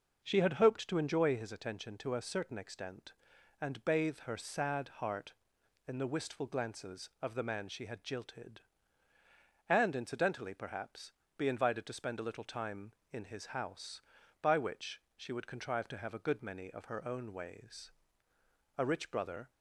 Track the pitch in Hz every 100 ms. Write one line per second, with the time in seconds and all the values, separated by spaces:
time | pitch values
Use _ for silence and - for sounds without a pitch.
0 | _ _ - 196 180 151 220 220 - 175
1 | 147 160 160 123 107 104 123 104 - 104
2 | 135 123 - 185 170 107 95 - 95 95
3 | - _ _ - - _ 143 123 165 160
4 | 156 143 - 110 - - 143 143 135 -
5 | 113 101 - - _ _ _ _ - 127
6 | 131 156 - - 135 139 117 104 98 92
7 | - _ 135 117 117 110 98 - 107 113
8 | - 127 110 - 120 110 _ _ _ _
9 | _ _ _ - _ _ - 196 220 135
10 | 117 127 185 175 98 98 101 101 107 -
11 | - _ _ - 139 123 123 113 - 120
12 | 127 117 113 113 - 120 110 101 104 _
13 | _ 123 95 107 - 131 98 - - -
14 | _ - - _ 151 156 110 - - -
15 | _ _ - 120 - 123 - 120 113 110
16 | 110 107 - 143 107 92 92 107 - 113
17 | 120 123 120 92 87 98 113 - - _
18 | _ _ _ _ _ _ _ - 131 165
19 | - 117 90 90 127 _